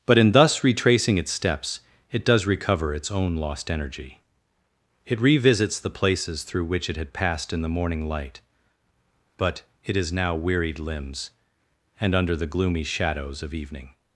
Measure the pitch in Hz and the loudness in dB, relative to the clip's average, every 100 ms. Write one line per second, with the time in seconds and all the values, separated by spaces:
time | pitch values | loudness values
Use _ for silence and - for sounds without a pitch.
0 | - 117 110 120 151 - 135 113 123 120 | 6 6 8 8 6 6 0 4 4 4
1 | - 95 78 - 92 73 - - _ _ | 2 0 0 -2 -2 -2 -6 -12 _ _
2 | _ 117 - 117 95 95 - 92 78 73 | _ -4 4 4 4 -2 0 0 0 -4
3 | - 101 92 82 76 73 - 80 71 - | -4 -2 -2 -2 -4 -6 -6 -6 -6 -10
4 | 65 - _ _ _ _ _ _ _ _ | -16 -20 _ _ _ _ _ _ _ _
5 | - 117 127 151 127 107 104 - 92 - | -6 2 4 6 6 4 2 -2 -8 0
6 | 98 92 - 80 - 92 85 90 - 80 | 0 0 -4 -10 -6 -4 -2 -4 -4 -8
7 | 78 - 92 82 - 85 82 85 87 80 | -8 -4 -4 -4 -6 -6 -4 -2 -2 -4
8 | 78 78 67 - _ _ _ _ _ _ | -4 -6 -8 -16 _ _ _ _ _ _
9 | _ _ _ _ 92 85 _ _ - 98 | _ _ _ _ -2 -2 _ _ -4 -2
10 | 85 92 90 82 85 90 82 76 80 78 | -2 -2 -2 -2 -2 -2 -2 -6 -8 -8
11 | 69 67 - _ _ _ _ _ _ _ | -8 -12 -14 _ _ _ _ _ _ _
12 | 104 92 90 82 82 90 92 82 78 - | 0 2 2 -2 -2 0 0 0 -4 -2
13 | 85 76 69 71 76 80 73 71 64 _ | -2 -2 -8 -10 -10 -10 -10 -14 -16 _
14 | _ | _